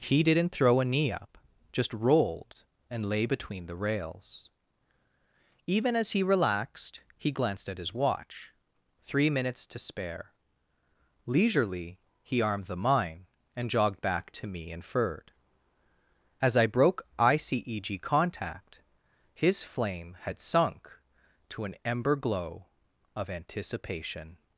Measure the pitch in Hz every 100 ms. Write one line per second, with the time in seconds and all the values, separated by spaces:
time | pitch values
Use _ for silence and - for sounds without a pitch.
0 | - 139 160 160 175 - 127 127 127 135
1 | 147 90 - - _ _ _ - - 107
2 | 117 156 104 82 - - _ _ _ 117
3 | 101 107 117 135 - 98 85 85 104 107
4 | 82 92 - - - _ _ _ _ _
5 | _ _ _ _ _ _ - 202 240 233
6 | 214 196 185 190 135 101 120 - - -
7 | _ _ 147 135 117 98 - 92 87 113
8 | 135 98 - - - _ _ _ _ _
9 | - 139 151 139 127 120 - - - -
10 | 90 82 - _ _ _ _ _ _ _
11 | _ _ - 131 226 185 107 90 85 92
12 | _ _ _ 123 107 101 95 90 117 135
13 | 87 80 95 _ _ - 120 113 107 98
14 | 101 87 - - 107 90 82 85 - 127
15 | 107 78 - _ _ _ _ _ _ _
16 | _ _ _ _ 131 117 113 120 156 -
17 | - - 117 156 - 123 127 110 - 98
18 | - 151 175 - 85 95 _ - _ _
19 | _ _ _ - 165 196 - - 107 87
20 | 85 90 - - - 165 143 - - -
21 | _ _ _ _ _ - 101 90 117 120
22 | 123 143 131 98 85 85 - _ _ _
23 | _ - 98 87 - 107 92 98 - 87
24 | - 87 80 87 _